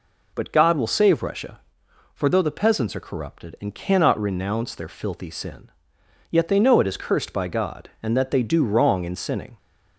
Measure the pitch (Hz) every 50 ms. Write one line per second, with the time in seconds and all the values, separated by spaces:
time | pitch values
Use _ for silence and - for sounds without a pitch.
0 | _ _ _ _ _ _ _ 120 110 - - 156 156 165 170 151 117 - - -
1 | 208 208 165 117 104 82 - - - - 107 - _ _ _ _ _ _ _ _
2 | _ _ _ _ 147 143 156 190 170 151 - - - 220 214 - 123 101 - 92
3 | - - - 82 73 71 - - - 85 85 _ 104 101 - - - - 196 190
4 | 170 135 - - 104 101 95 90 92 101 104 113 120 - - - - - - -
5 | - 104 87 - 92 82 - - - 87 69 55 57 - _ _ _ _ _ _
6 | _ _ _ _ _ _ - 165 165 - 196 202 214 262 247 117 104 95 - -
7 | - - 202 156 - - - 101 92 90 82 113 104 85 - - - - _ _
8 | - 110 113 127 131 - - 131 117 107 160 170 139 107 101 117 143 135 101 92
9 | 87 87 90 - - - 131 98 - - - _ _ _ _ _ _ _ _